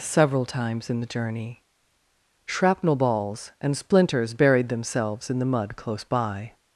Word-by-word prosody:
Several 140 -5 +3
times 115 -2 -5
in 120 -2 -1
the 120 - -4
journey 115 0 -6 0.8
shrapnel 185 -4 +3
balls 110 -5 -1
and 140 0 -1
splinters 145 - +3
buried 125 -1 +5
themselves 115 -1 -4
in 130 - -2
the 125 - -1
mud 120 -6 -2
close 110 -3 -7
by. 110 -3 -3
120 Hz, 140 wpm, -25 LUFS, 115-135 Hz, 0.8 s, buried